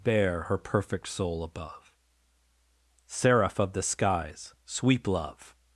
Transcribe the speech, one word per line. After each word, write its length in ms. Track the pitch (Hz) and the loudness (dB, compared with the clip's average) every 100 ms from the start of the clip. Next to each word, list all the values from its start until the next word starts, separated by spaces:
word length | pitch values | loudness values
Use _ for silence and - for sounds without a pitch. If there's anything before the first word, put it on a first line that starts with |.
Bear 400 | 123 110 95 85 | 2 2 2 0
her 140 | 85 98 | -2 -4
perfect 500 | - 107 - 92 - | 0 0 0 -6 -6
soul 360 | - 90 82 | -4 -4 -2
above. 520 | 80 90 78 - - _ _ _ _ _ _ _ _ _ _ _ | -6 -8 -12 -16 -20 _ _ _ _ _ _ _ _ _ _ _
Seraph 540 | _ - 127 123 98 - | _ 0 4 6 4 0
of 140 | 98 | -2
the 100 | 95 | 0
skies, 720 | - - 101 92 78 - - _ | -4 0 0 0 -4 -12 -20 _
sweep 420 | - - 127 127 104 | -12 0 2 2 2
love! 480 | 90 73 - - _ _ | -2 -4 -12 -20 _ _